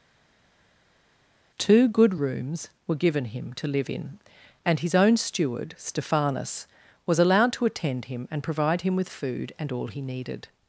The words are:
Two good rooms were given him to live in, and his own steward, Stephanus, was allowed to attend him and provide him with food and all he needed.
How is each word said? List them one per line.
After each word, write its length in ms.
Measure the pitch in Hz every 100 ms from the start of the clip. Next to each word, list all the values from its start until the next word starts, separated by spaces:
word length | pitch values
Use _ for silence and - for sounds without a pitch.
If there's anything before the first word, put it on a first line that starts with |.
| _ _ _ _ _ _ _ _ _ _ _ _ _ _ _ -
Two 300 | - 220 254
good 280 | 214 226
rooms 560 | 180 139 131 131 160 - _ -
were 80 | 151
given 300 | 175 147 120
him 280 | 123 117
to 140 | 127 147
live 220 | 139 131
in, 300 | 131 135 - _ - - _
and 160 | 170 160
his 140 | 170
own 220 | 185 208 233
steward, 600 | - - 143 117 160 -
Stephanus, 920 | - - - 156 147 127 131 - - _ _ _ -
was 120 | 160
allowed 340 | 175 190 247
to 120 | - 233
attend 400 | - 151 127 120
him 220 | 123 123
and 120 | 143
provide 400 | 143 156 151 170
him 140 | 185 185
with 120 | 180
food 440 | - 135 123 127 -
and 140 | 147
all 160 | 127 120
he 140 | 135
needed. 480 | 131 127 123 117 - _